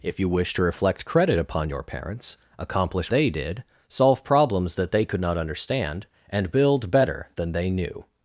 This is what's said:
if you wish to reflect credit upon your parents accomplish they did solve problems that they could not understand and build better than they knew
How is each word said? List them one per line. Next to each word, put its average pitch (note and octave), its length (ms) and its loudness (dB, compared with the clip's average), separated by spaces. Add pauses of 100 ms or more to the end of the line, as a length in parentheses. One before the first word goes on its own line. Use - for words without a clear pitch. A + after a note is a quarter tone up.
if F2+ 160 -4
you F#2+ 100 2
wish F2+ 240 0
to F#2+ 100 2
reflect F2+ 420 0
credit E3 340 2
upon D#2 300 -2
your C#2 140 -6
parents - 540 -10 (200)
accomplish F#2 540 -2
they C3+ 200 2
did D#2+ 340 -6 (240)
solve C3 360 4
problems A2 520 2
that F2+ 160 -2
they G#2+ 140 2
could F#2+ 140 -2
not F2 180 0
understand E2 680 -4 (240)
and G2 200 -2
build C3+ 400 2
better B2 460 2
than E2+ 160 -2
they F2 180 0
knew F#2 360 -4 (180)